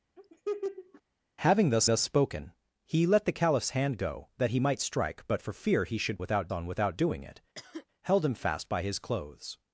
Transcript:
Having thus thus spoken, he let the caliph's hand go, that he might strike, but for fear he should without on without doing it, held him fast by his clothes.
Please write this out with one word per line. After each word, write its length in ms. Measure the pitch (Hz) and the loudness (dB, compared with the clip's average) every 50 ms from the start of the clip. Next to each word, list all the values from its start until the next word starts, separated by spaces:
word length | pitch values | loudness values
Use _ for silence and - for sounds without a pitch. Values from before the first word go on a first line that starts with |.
| _ _ _ 349 403 _ 320 _ _ 403 415 403 392 392 - 381 - _ - - _ _ _ _ _ _ _ - | _ _ _ -20 -20 _ -20 _ _ -6 -4 -2 -4 -6 -6 -8 -18 _ -20 -20 _ _ _ _ _ _ _ 0
Having 300 | - 151 196 208 208 147 | 4 4 6 6 4 4
thus 160 | 113 113 - | 4 4 4
thus 160 | 113 113 - | 4 2 2
spoken, 500 | - - - 147 139 - - 76 71 - _ _ _ _ _ _ _ | 0 2 4 2 4 4 0 -10 -10 -10 _ _ _ _ _ _ _
he 220 | _ - 160 170 | _ 2 2 4
let 180 | 170 208 208 - | 4 4 4 2
the 60 | 180 | 0
caliph's 380 | - - 170 165 147 123 - - | 0 2 2 4 4 2 0 -2
hand 280 | - 131 135 139 127 | -2 0 0 0 -2
go, 300 | 95 95 82 67 - - _ _ - | -2 -4 -4 -4 -8 -14 _ _ -2
that 120 | 131 113 | 0 0
he 80 | 110 131 | 2 2
might 220 | 127 143 135 - | 2 0 0 -2
strike, 420 | - - - 139 98 76 - - - - | -4 -4 -2 -2 -2 -2 -4 -10 -4 -4
but 120 | 113 95 | -4 -2
for 120 | - - | -2 -8
fear 320 | 101 - - 214 196 117 92 | -10 -4 0 2 2 2 2
he 120 | - 117 | 0 -2
should 220 | 107 - - 104 - | -4 -2 -4 -4 -6
without 280 | 90 - 107 101 87 90 | -4 -2 -2 -2 -2 -2
on 160 | 98 87 85 87 | -4 -4 -4 -4
without 280 | 90 - 107 98 85 | -2 0 -2 -2 0
doing 280 | 104 160 170 107 69 69 | 0 -2 -2 -2 -4 -8
it, 160 | - - - _ _ _ - - - - 320 - _ _ _ | -14 -18 -20 _ _ _ -20 -20 -16 -16 -16 -16 _ _ _
held 240 | _ - 190 196 156 | _ 0 2 2 2
him 100 | 143 117 | 0 -2
fast 320 | - - 92 78 80 - | 0 -2 -2 -2 -2 -4
by 160 | _ 104 90 87 | _ -4 -2 -2
his 160 | 101 98 - | -2 -4 -6
clothes. 600 | - - 123 98 76 73 71 - - - - _ _ _ | -4 -4 -4 -4 -4 -8 -14 -16 -16 -16 -16 _ _ _